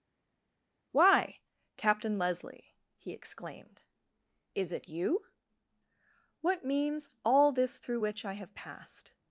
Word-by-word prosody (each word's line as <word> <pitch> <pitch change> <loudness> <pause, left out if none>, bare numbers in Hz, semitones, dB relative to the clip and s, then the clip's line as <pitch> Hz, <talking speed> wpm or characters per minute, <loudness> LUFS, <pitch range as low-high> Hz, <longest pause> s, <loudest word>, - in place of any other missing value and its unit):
"Why, 380 +7 +5 0.3
Captain 210 0 +1
Leslie!" 180 -2 -4 0.2
he - - -10
exclaimed. - - -8 0.7
"Is 185 -3 -2
it - - -6
you? 175 - -1 1.2
What 365 -1 +1
means 285 +1 -1
all 280 +5 +6
this 255 0 0
through 240 -2 -4
which 210 0 -3
I 195 - -4
have 200 0 -11
passed?" - - -12
240 Hz, 110 wpm, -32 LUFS, 200-290 Hz, 1.2 s, all